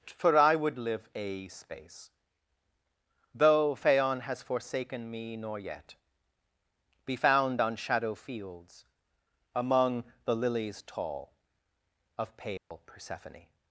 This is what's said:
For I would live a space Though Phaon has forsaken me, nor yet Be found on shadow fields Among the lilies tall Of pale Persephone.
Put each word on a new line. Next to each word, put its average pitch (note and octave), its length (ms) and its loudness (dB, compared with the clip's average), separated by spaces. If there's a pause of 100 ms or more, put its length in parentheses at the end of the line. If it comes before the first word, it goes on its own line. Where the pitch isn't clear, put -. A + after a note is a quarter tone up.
For D#3+ 300 4
I D3+ 180 8
would D3+ 220 -2
live A2+ 380 -4
a G2 340 -6
space - 600 -16 (1200)
Though D3+ 420 4
Phaon C3+ 460 2
has C3 220 -8
forsaken B2+ 680 -6
me, A2+ 280 -8
nor G#2+ 220 -6
yet D#2+ 360 -12 (1080)
Be C3 100 -6
found C3+ 480 2
on A2+ 180 0
shadow A2+ 380 -2
fields F#2+ 680 -12 (720)
Among B2+ 500 2 (200)
the A#2 120 0
lilies A2+ 460 -4
tall D2+ 500 -8 (840)
Of A2+ 180 -8
pale F#2 480 -12
Persephone. E2 640 -16 (240)